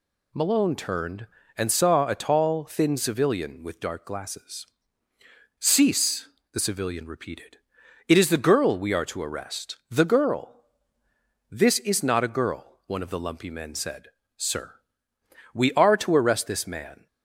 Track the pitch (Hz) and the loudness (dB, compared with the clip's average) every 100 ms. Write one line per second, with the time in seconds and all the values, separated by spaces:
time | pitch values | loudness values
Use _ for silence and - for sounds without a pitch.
0 | _ _ _ 139 165 226 196 139 - 90 | _ _ _ -6 -2 0 0 -2 -4 -4
1 | 82 98 113 _ _ - 113 - 180 160 | -4 -8 -14 _ _ -6 -2 2 4 4
2 | 139 107 - 151 160 160 143 - 151 139 | 2 -4 0 2 2 -2 -4 -2 0 0
3 | 127 110 143 101 73 69 82 - 87 85 | -4 0 0 0 -6 -10 -14 -8 -8 -8
4 | - 98 95 - _ - - _ _ _ | -10 -10 -10 -14 _ -18 -18 _ _ _
5 | _ _ _ _ _ _ - - 285 - | _ _ _ _ _ _ 0 4 4 4
6 | - - - _ _ 113 - 98 92 85 | -2 -4 -10 _ _ -6 -6 -4 -6 -6
7 | 80 80 - 85 - _ _ _ - _ | -10 -14 -14 -14 -16 _ _ _ -20 _
8 | - 175 160 160 131 247 247 95 101 92 | 4 6 6 4 6 6 4 2 0 0
9 | 80 92 78 73 67 - - - _ 123 | -2 -6 -6 -8 -10 -14 -14 -18 _ 0
10 | 170 247 285 95 - - _ _ _ _ | 2 2 2 -4 -10 -20 _ _ _ _
11 | _ _ _ _ _ 110 226 - 208 196 | _ _ _ _ _ 2 2 2 -2 -2
12 | 135 117 120 123 120 71 - _ - 98 | 2 2 0 -2 -2 -4 -12 _ -8 -6
13 | 87 90 85 82 90 82 78 76 - 65 | -4 -6 -6 -8 -12 -12 -10 -8 -10 -10
14 | - _ _ _ - - - _ _ _ | -18 _ _ _ -6 -6 -8 _ _ _
15 | _ _ _ - - 113 127 147 190 208 | _ _ _ -20 -14 0 2 6 6 4
16 | - 156 117 110 - 95 - 82 69 - | 4 4 4 0 -2 -6 -6 -10 -12 -20
17 | _ _ | _ _